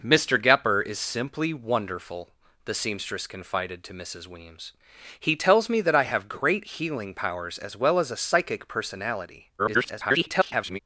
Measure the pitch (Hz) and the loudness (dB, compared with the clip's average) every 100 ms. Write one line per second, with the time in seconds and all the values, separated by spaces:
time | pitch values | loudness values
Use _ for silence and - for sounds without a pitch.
0 | 117 151 - 127 123 139 113 101 - 104 | 6 4 4 4 6 6 6 2 0 -6
1 | - - 135 - 160 151 113 120 98 90 | -6 -4 -4 -4 -4 -4 -2 0 0 -8
2 | - 87 85 _ _ _ - 110 113 98 | -8 -12 -12 _ _ _ -8 -4 -4 -6
3 | - 98 - 95 90 92 92 90 - 92 | -6 -8 -8 -12 -6 -4 -4 -10 -12 -12
4 | 87 90 87 87 82 82 - _ _ - | -12 -14 -14 -16 -18 -16 -18 _ _ -20
5 | - - - 156 185 214 214 226 170 147 | -20 -6 -2 2 6 6 6 2 4 4
6 | 127 110 104 - 139 202 - - 160 139 | 4 -2 -4 0 0 0 -4 -8 -4 -4
7 | 101 95 98 87 87 - 104 101 131 180 | -6 -4 -4 -4 -8 -10 -12 0 4 4
8 | 139 110 - 170 - 110 - 110 104 95 | 0 -4 2 2 2 -6 -2 -4 -4 -6
9 | 104 107 87 - - - 107 110 - 107 | -4 -4 -6 -14 -20 -2 2 2 0 -4
10 | 107 143 - - - 123 101 95 | 0 2 2 0 2 0 -2 -8